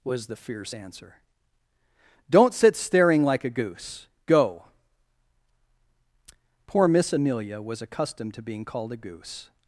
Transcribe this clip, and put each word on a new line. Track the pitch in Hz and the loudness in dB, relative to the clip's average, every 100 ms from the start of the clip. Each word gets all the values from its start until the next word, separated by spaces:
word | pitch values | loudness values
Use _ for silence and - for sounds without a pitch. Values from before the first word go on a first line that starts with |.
was | 135 127 107 | -6 -6 -8
the | |
fierce | 110 - 107 95 | -14 -10 -12 -12
answer. | 113 95 - 92 _ _ _ _ _ _ _ _ _ _ _ _ | -14 -16 -20 -20 _ _ _ _ _ _ _ _ _ _ _ _
"Don't | 175 247 | 6 6
sit | - 226 - | 6 4 4
staring | - 185 175 156 | 0 4 6 4
like | 143 131 | 2 0
a | 127 | -4
goose. | 120 107 85 - - - _ - | -4 -6 -8 -16 -18 -20 _ 2
Go!" | 156 113 85 - _ _ _ _ _ _ _ _ _ _ _ _ _ _ _ - _ _ _ - | 2 2 -4 -20 _ _ _ _ _ _ _ _ _ _ _ _ _ _ _ -20 _ _ _ -4
Poor | 202 180 | 2 4
Miss | 170 170 | 4 2
Amelia | 156 143 120 104 104 | 0 0 -2 -6 -10
was | 107 113 | -10 -10
accustomed | 113 - 151 - 110 | -10 -6 -6 -6 -10
to | 104 | -10
being | 110 107 | -10 -10
called | 107 123 113 | -8 -8 -10
a | 120 | -12
goose. | 101 82 - - - _ | -14 -16 -18 -18 -20 _